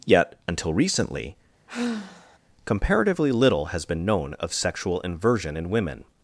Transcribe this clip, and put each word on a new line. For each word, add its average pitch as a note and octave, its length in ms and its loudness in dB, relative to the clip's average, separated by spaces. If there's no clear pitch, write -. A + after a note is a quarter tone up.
Yet, E2+ 280 6
until E2 260 -4
recently, G2+ 640 -2
comparatively F3 680 2
little A2+ 340 4
has E2 180 -6
been E2 200 -4
known F2+ 300 0
of - 180 -6
sexual F2+ 480 -2
inversion F2+ 560 -2
in E2 120 -6
women. F2+ 360 -2